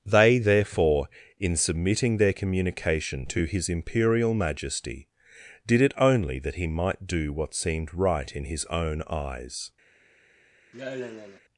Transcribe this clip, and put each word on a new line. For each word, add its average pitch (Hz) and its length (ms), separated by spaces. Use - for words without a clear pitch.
They 110 340
therefore, 98 680
in 87 160
submitting 98 600
their 101 160
communication 87 920
to 87 160
his 85 260
imperial 113 640
majesty, 73 760
did 117 140
it 139 140
only 104 440
that 71 160
he 90 120
might 87 380
do 82 260
what 73 220
seemed 80 400
right 85 420
in 71 100
his 76 200
own 80 380
eyes. 65 680